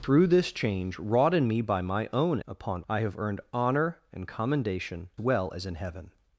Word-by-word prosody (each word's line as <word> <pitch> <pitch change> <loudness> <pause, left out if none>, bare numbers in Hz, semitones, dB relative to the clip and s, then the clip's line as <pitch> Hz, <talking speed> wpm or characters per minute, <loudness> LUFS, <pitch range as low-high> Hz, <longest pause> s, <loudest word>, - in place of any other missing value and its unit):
Through 140 +9 +6
this 180 0 +5
change, 95 -6 -3
wrought 125 +10 +4
in 145 -8 +4
me 115 +1 +1
by 105 -4 0
my 95 +4 -2
own 155 +3 +1
upon, 95 -1 -7
I 110 0 0
have 110 -4 -3
earned 105 -2 -3
honor 145 +7 +1
and 95 0 -11
commendation 95 - -3
well 120 -5 +1
as 90 +3 -7
in 90 -3 -7
heaven." 90 0 -10
110 Hz, 190 wpm, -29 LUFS, 95-130 Hz, -, Through